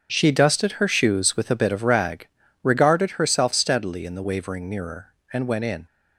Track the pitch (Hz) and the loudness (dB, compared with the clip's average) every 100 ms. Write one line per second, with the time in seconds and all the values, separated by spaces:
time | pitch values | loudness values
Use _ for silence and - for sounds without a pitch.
0 | _ - 160 139 147 - 202 - 202 - | _ 2 2 4 4 4 -4 -2 -2 2
1 | 113 98 92 - - 120 104 98 117 117 | 2 2 0 -2 -2 0 0 0 2 2
2 | 87 82 - _ _ _ 131 123 147 170 | 0 -8 -16 _ _ _ -2 4 4 4
3 | 190 - 160 - 123 - - 127 104 87 | 0 -2 -2 2 0 0 0 -2 -2 -8
4 | 87 90 95 95 92 92 90 101 85 80 | -8 -6 -4 -4 -6 -8 -6 -6 -8 -10
5 | - _ _ 127 123 110 117 85 82 _ | -16 _ _ -6 -2 -2 -2 -6 -12 _
6 | _ | _